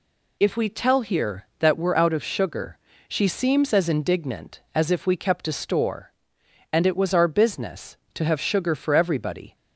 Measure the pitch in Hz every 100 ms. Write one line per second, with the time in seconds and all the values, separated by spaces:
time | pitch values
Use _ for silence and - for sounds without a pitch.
0 | _ _ _ _ 202 - 220 - 247 262
1 | 220 165 110 95 - _ 156 151 175 165
2 | 170 160 - - 190 110 95 - _ _
3 | _ - 196 - 254 277 285 202 165 151
4 | 147 180 143 92 - - _ - 156 175
5 | - 185 - 180 - - - 170 110 92
6 | - _ _ _ _ _ _ 160 180 175
7 | 190 180 170 151 226 - 101 73 - -
8 | _ - 160 165 - 202 170 151 - 147
9 | 170 139 98 87 92 _ _